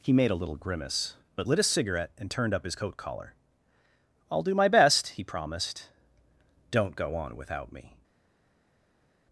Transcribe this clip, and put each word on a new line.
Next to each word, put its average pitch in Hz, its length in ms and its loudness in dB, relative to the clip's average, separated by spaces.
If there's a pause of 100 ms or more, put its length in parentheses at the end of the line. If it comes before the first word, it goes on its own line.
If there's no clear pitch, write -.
He 135 120 2
made 127 180 6
a 95 40 2
little 85 200 -4
grimace, 78 600 -6 (200)
but 92 120 -2
lit 151 140 2
a 202 40 2
cigarette 92 540 0
and 98 140 -8
turned 113 220 0
up 90 100 -2
his 90 120 -6
coat - 240 -6
collar. 57 360 -10 (960)
"I'll 160 120 0
do 190 120 0
my 196 120 4
best," 185 420 6
he - 140 -10
promised. 80 680 -8 (800)
"Don't 101 260 0
go 80 200 -4
on 67 220 -6
without 67 360 -10
me." - 260 -20 (1300)